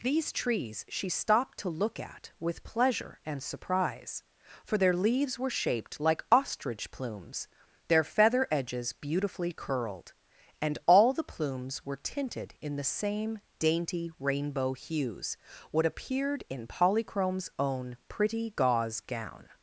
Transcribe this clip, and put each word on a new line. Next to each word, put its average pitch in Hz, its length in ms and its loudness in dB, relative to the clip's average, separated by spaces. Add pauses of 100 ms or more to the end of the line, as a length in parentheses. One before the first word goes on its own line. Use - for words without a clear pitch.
These 294 280 0
trees 156 560 -2
she - 220 -4
stopped - 500 2
to 196 100 -4
look 170 300 -2
at - 400 -12
with 165 240 -4
pleasure - 600 0
and 143 200 -6
surprise, 143 800 -4 (420)
for 214 120 0
their 185 180 6
leaves 247 420 2
were 254 120 -2
shaped 123 500 -2
like 160 320 2
ostrich 180 600 2
plumes, 113 560 -8 (400)
their 160 160 6
feather 226 460 4
edges 123 440 -2
beautifully 175 600 -2
curled; 113 600 -4 (460)
and 151 280 -2
all 214 260 8
the 294 100 -2
plumes 135 600 -6
were 139 120 -4
tinted - 640 -6
in 147 160 -4
the 139 60 -4
same 214 580 -2 (180)
dainty 170 500 2 (100)
rainbow 139 540 0
hues 131 640 -4 (320)
what 156 160 2
appeared 269 640 -2
in 127 160 -6
Polychrome's 185 840 0 (100)
own 127 380 -2 (100)
pretty 226 440 -2
gauze 117 500 2
gown. 110 480 -8 (140)